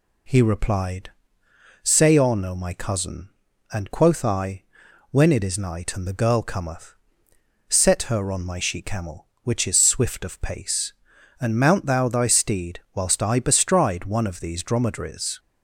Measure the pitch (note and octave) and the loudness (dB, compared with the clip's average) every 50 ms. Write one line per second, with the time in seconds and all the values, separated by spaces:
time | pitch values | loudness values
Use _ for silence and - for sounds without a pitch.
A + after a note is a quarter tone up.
0 | _ _ _ _ _ - - B2+ A#2+ A2 G#2 - - - G#2 F#2+ F#2 F#2 F#2 F#2 | _ _ _ _ _ 2 4 4 4 4 2 0 0 0 0 -2 -2 -6 -8 -10
1 | - - _ _ _ _ _ _ _ _ _ _ _ - _ _ _ - - - | -12 -16 _ _ _ _ _ _ _ _ _ _ _ -20 _ _ _ 0 2 4
2 | D#3+ D#3 D#3+ D3 C3 B2+ A#2 G#2 F#2 F#2 F#2 F2+ F#2 F2+ F2+ - - - G2+ F#2 | 6 6 6 6 4 4 2 0 -2 -4 -6 -6 -6 -8 -6 -6 -4 -4 -4 -4
3 | E2+ F2 - D#2 E2+ - _ _ _ _ _ _ _ _ - A2 F#2+ - - - | -4 -8 -10 -12 -14 -18 _ _ _ _ _ _ _ _ -6 -6 -6 -6 2 4
4 | D#3 E3+ E3 - - A2+ G2 F#2+ F#2+ F#2+ F#2+ G2 _ _ _ - - - _ _ | 4 4 4 4 0 -2 0 0 -2 -6 -8 -10 _ _ _ -20 -20 -20 _ _
5 | _ _ - C3 D3+ E3+ D3+ A2+ G2+ F#2+ F2+ G#2+ G2 F2+ E2 F2 F2+ - - F#2+ | _ _ 4 4 6 6 4 2 0 -2 -4 -4 -6 -6 -8 -8 -8 -8 -8 -6
6 | F2+ F#2 F#2 - A#2 A2+ A#2+ A#2 - - - G2 E2+ D#2+ E2 - - - _ _ | -6 -6 -2 0 2 2 2 2 0 -2 -6 -6 -6 -8 -10 -14 -18 -20 _ _
7 | _ _ _ _ _ _ _ _ _ _ _ _ _ _ - - - F#3+ F#3 - | _ _ _ _ _ _ _ _ _ _ _ _ _ _ 2 4 6 4 4 4
8 | - - A#2+ G#2+ G2 G2 F#2+ F#2 F2+ F2+ F2+ F2+ - - - F2 - - - F#2+ | 0 -2 -2 -2 0 -2 -4 -4 -4 -6 -6 -4 -6 -6 -6 -6 -6 -6 -6 -6
9 | E2+ E2 D2+ - _ _ _ _ _ B2 A#2 - - - F#2 - - - - - | -6 -8 -12 -14 _ _ _ _ _ -4 -2 -2 -2 0 2 4 4 4 4 2
10 | B2 - - - - F#2 - _ - - F2 - - - - - - - _ _ | 0 0 0 -6 -10 -12 -6 _ -6 -6 -6 -8 -6 -6 -4 -4 -4 -6 _ _
11 | _ _ _ _ - _ _ _ B2+ A#2 A2 A#2 C3+ D3+ F#3+ G#3+ - C#3+ C3 B2+ | _ _ _ _ -20 _ _ _ -2 0 2 4 4 4 4 4 2 0 0 2
12 | B2+ B2 A2 B2 B2 A#2 - - - - G#2+ F#2 F2 E2+ F2 - _ _ _ F#2+ | 0 0 0 0 2 2 2 2 2 0 -4 -4 -4 -8 -12 -14 _ _ _ -4
13 | F#2 F2+ - - A2 G2+ A#2+ B2+ - D3 - - - - F#3 F#3 D#3 A2 F2 F2 | -2 -2 0 0 0 0 0 0 2 2 0 2 2 2 4 4 4 2 -2 -4
14 | - G2 G#2 A#2 A2+ G2+ F2 - - E2 E2+ F2+ - - A#2+ A#2+ B2 A2 - - | -6 -2 -2 -2 -2 -2 -4 -8 -8 -8 -8 -8 -4 -2 -2 0 0 -2 -4 -6
15 | E2 D#2+ - - - - - - _ _ _ _ | -10 -10 -10 -8 -8 -8 -8 -10 _ _ _ _